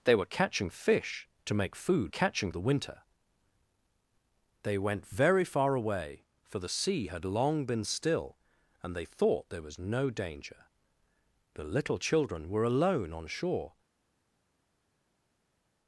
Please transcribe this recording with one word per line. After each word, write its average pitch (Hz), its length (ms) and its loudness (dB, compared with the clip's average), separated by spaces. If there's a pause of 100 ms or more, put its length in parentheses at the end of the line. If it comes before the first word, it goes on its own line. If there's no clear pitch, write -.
They 123 120 8
were 92 100 2
catching - 440 0
fish - 580 0 (180)
to - 80 0
make 101 220 2
food 156 380 0
catching - 440 0
the 90 100 -6
winter. 131 400 -2 (1600)
They 104 140 0
went 98 280 0
very 175 380 4
far 139 300 2
away 101 500 -2 (200)
for - 160 -6
the 87 100 -6
sea 151 380 -2
had 85 180 -6
long 131 400 0
been 117 180 0
still 127 540 -2 (440)
and 87 140 -6
they 85 100 -4
thought - 440 0
there 85 140 -8
was 76 160 -12
no 120 300 -2
danger. 87 580 -8 (880)
The 78 80 -8
little 104 340 -2
children 92 520 0
were 107 140 0
alone 127 480 2
on 80 160 -8
shore. 120 480 -4 (2000)